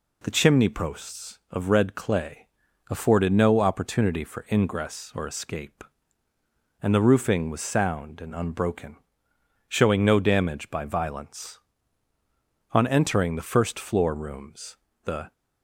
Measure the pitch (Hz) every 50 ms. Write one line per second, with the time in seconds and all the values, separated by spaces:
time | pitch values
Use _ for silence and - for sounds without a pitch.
0 | _ _ _ _ - 110 - - - 160 147 135 113 95 - - 101 76 - -
1 | - - - - - - - _ _ _ - 92 90 95 104 107 101 95 _ -
2 | - - 110 92 76 76 - - _ _ _ _ _ _ _ _ _ _ 113 -
3 | - 123 113 101 95 92 95 104 110 110 110 110 104 95 - - 85 - - 123
4 | 110 95 80 82 76 - - - - - 107 104 98 82 - 82 78 76 - -
5 | - - _ - 78 73 - - - - - 80 71 - _ _ - _ _ _
6 | _ _ _ _ _ _ _ _ _ _ _ _ _ _ _ _ - 98 104 104
7 | 104 120 135 127 - - 101 87 80 80 76 76 - - - 110 101 92 80 73
8 | 71 76 78 - 82 80 78 82 87 85 82 - 90 87 85 - - 80 73 _
9 | _ _ _ _ _ _ _ _ _ _ _ _ _ _ - - 127 110 104 98
10 | 101 104 107 104 92 104 101 98 92 82 73 71 - _ - 80 73 73 76 85
11 | 80 76 71 71 73 - - - - - - _ _ _ _ _ _ _ _ _
12 | _ _ _ _ _ _ _ _ _ _ _ _ _ _ - 113 117 127 135 143
13 | 156 - - 104 92 85 82 80 - - - 123 113 - - - - - - 98
14 | 87 80 76 76 78 76 71 69 69 76 80 - - - - _ _ _ _ _
15 | _ - 80 76 80 - _ _ _ _ _ _